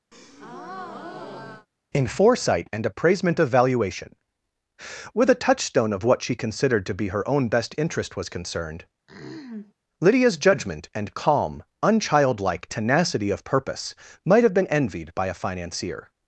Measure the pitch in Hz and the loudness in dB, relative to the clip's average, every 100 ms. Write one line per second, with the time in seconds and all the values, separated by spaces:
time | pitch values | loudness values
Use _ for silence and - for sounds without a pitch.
0 | _ 254 - 277 - 240 320 370 359 302 | _ -20 -20 -20 -16 -14 -12 -12 -12 -12
1 | 330 349 330 196 170 - _ _ _ 147 | -14 -12 -14 -14 -16 -18 _ _ _ -2
2 | 120 - 208 247 - 90 - - 107 - | -2 4 4 4 0 -2 -2 -4 -4 2
3 | 165 190 175 170 147 127 131 123 98 - | 2 4 2 2 4 4 4 2 -2 -4
4 | - _ _ _ _ _ _ _ - - | -14 _ _ _ _ _ _ _ -18 -16
5 | - 208 247 247 - 262 - 135 110 98 | -6 2 4 4 2 0 2 2 2 0
6 | 117 123 - 123 110 - 139 113 92 92 | 2 2 0 -4 -4 0 0 2 -2 -4
7 | 104 101 - 143 120 120 - - 160 - | -4 -4 -2 0 2 0 -2 -4 -4 -4
8 | 101 - 87 90 85 90 80 82 - _ | -6 -8 -8 -8 -8 -8 -8 -12 -16 _
9 | _ - - 320 262 220 202 _ _ _ | _ -20 -16 -16 -14 -14 -16 _ _ _
10 | 170 254 247 165 190 165 101 78 - 107 | 2 4 2 4 2 4 0 -2 -8 -8
11 | 104 - - 139 87 73 - _ 165 220 | -6 -2 0 2 0 -6 -16 _ 2 2
12 | - 147 135 110 95 87 - - 110 147 | 4 4 4 2 -2 -4 -8 -4 2 2
13 | 175 110 101 92 - 135 - - - - | 2 0 -2 -2 0 -2 -2 -8 -12 -14
14 | - - 156 220 233 190 190 151 120 87 | -20 -8 4 6 6 2 2 0 0 -4
15 | 76 - 95 87 98 92 85 - 90 71 | -8 -4 -4 -4 -6 -6 -8 -8 -8 -8
16 | - _ | -14 _